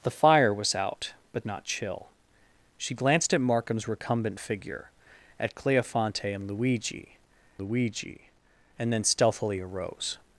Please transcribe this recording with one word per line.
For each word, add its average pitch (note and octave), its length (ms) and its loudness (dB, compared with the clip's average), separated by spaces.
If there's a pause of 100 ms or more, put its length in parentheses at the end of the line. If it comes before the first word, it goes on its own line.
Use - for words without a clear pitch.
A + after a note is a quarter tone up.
The A#2+ 80 0
fire D3+ 420 6
was G#2 200 -2
out, - 380 -4 (220)
but A#2 120 -6
not G2+ 200 -8
chill. - 440 -6 (680)
She - 180 -6
glanced C#3 380 4
at C#3+ 80 4
Markham's A#2 480 0
recumbent A2 500 -2
figure, F2+ 480 -8 (540)
at - 160 -2
Cleofonte A2+ 800 0
and G2+ 120 -8
Luigi A2 640 -2 (440)
Luigi, G#2+ 680 -4 (520)
and A#2 140 -2
then A2 120 0
stealthily G#2 560 2
arose. F2+ 580 -8 (200)